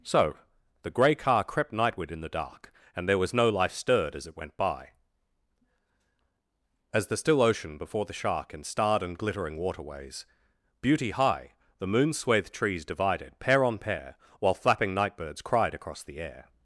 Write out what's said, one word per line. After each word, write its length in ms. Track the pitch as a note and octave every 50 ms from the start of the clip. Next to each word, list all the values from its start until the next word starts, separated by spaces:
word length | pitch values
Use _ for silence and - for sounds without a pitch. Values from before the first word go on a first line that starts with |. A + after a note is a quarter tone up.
| _
So 340 | - - D3+ G2 D2+ - - _ _ _ _ _ _ _ _
the 80 | - -
gray 240 | - - B2+ D3 D#3
car 300 | - - C3+ B2 G#2+ F#2+
crept 280 | - - D#3 D3+ -
nightward 380 | - G#2+ A2+ A#2 - - E2 D2+
in 120 | E2 D#2+
the 160 | D#2+ D#2+ -
dark 360 | D#2+ D#2 C2 - - - - _ _ _ - _
and 120 | F2+ F2+
there 120 | F#2 G2 F#2+
was 140 | F#2 F#2 -
no 160 | A#2+ A#2 A2+
life 220 | G#2 F#2+ F#2 F2
stirred 440 | - - - - B2+ A2+ E2 D2 -
as 120 | C#2+ D#2
it 100 | E2 D#2+
went 200 | - D#2+ D2+ _
by... 320 | - G2 F#2 D2 B1+ C2 - _ _ _ _ _ _ _ _ _ _ _ _ _ _ _ _ _ _ _ _ _ _ _ _ _ _ _ _ _ _ _ _ _ _ _ _ _ _ _ _ -
As 140 | G#2+ G2
the 80 | - A2+
still 260 | - - D#3+ D#3 C#3
ocean 360 | A#2+ A2+ G#2+ - - D#2+ D2+
before 260 | D2 E2+ - - F2+ G2+
the 160 | - - -
shark 340 | - G#2 F2+ D#2 D2 - -
in 120 | D2+ D2
starred 360 | - - - G#2+ G#2+ G#2+ G#2
and 160 | F#2 F2 F2
glittering 380 | - A2 G#2 F#2+ G2+ F2+ D2+ D#2
waterways, 680 | D#2 F2+ F#2 E2 - D2 D2 C#2+ C#2 C#2 C2+ - - - _ _ _ _ _ _ _ _ _ _ _
beauty 300 | - B2 D#3 D3+ C3+ G#2
high, 420 | F2+ G#2+ C3+ B2+ F#2 C2+ B1+ - _ _ _ _ _ _
the 80 | F#2+
moon 240 | F#2 G2+ A#2+ C#3+ D#3+
swathed 420 | D3 - - C3 A2+ G#2 F2+ - -
trees 300 | - A#2+ G#2 F#2 E2+ D#2
divided, 560 | - E2+ - F#2+ G2 F2+ D#2+ - - - _
pair 240 | - C3 C3+ C#3 C3
on 140 | B2 A2+
pair, 400 | G2+ - G#2+ G2 D2 C2 C2+ - _ _ _ - _
while 140 | - F#2+ F#2
flapping 400 | - - B2 A2 - A2+ G2 F#2
nightbirds 480 | G2 G2+ G2 - - E2+ D2+ D2 -
cried 320 | - - B2+ A#2+ G#2 D#2+ D2
across 300 | D2+ - - D2+ - -
the 140 | - C#2+ D2
air... 320 | E2 D#2 B1 C2 - _ _ _ _